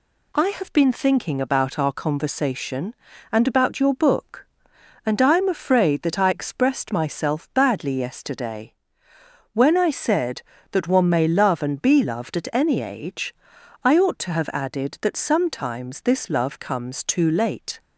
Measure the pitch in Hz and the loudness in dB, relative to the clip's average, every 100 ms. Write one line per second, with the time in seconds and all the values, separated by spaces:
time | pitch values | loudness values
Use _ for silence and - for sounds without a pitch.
0 | _ _ _ - 370 403 381 302 269 240 | _ _ _ -2 -2 -4 -2 2 2 2
1 | 269 269 - 139 135 135 135 - 139 - | 0 0 0 -4 0 0 0 0 -2 -2
2 | 156 143 151 - 143 131 - 131 185 - | -2 -2 -2 -2 -4 -4 -6 -6 -6 -10
3 | - - - 220 240 254 262 - 277 262 | -20 -20 -2 0 2 2 0 2 0 2
4 | 302 165 _ - - _ _ _ - - | 2 2 _ -20 -20 _ _ _ -20 -8
5 | - 214 262 349 381 330 - 254 175 143 | -4 2 4 4 0 -4 0 2 4 2
6 | 170 190 190 180 - - 254 262 - 185 | -2 0 0 0 -8 -2 -2 -2 -4 -2
7 | 156 - 151 156 - - 269 190 147 131 | -2 -2 -2 -2 -2 0 2 0 -2 -2
8 | 123 - - 127 120 110 110 _ _ _ | -4 -8 -10 -6 -6 -6 -12 _ _ _
9 | _ _ - _ _ 208 269 359 349 - | _ _ -20 _ _ 2 4 4 2 0
10 | - 180 123 - _ _ _ 196 170 185 | 0 0 0 -6 _ _ _ -4 2 4
11 | 175 170 160 170 208 165 147 139 254 294 | 4 4 2 4 2 2 -2 0 4 4
12 | 170 117 120 175 - - 320 196 107 101 | 2 -4 -6 -6 -2 0 2 0 -4 -8
13 | 131 - - _ _ - - - 247 320 | -10 -8 -12 _ _ -20 -20 -2 2 4
14 | 370 - - 165 156 143 135 139 135 - | 2 -2 -4 -4 -2 -4 -6 -4 -6 -4
15 | - - - 320 349 - 127 117 127 131 | -4 -4 0 2 0 -2 -6 -6 -8 -4
16 | - 254 - 143 131 - - 127 120 131 | 0 0 0 0 0 -4 -6 -6 -6 -6
17 | - - 165 165 220 123 - - _ | -4 0 2 2 -2 -4 -12 -14 _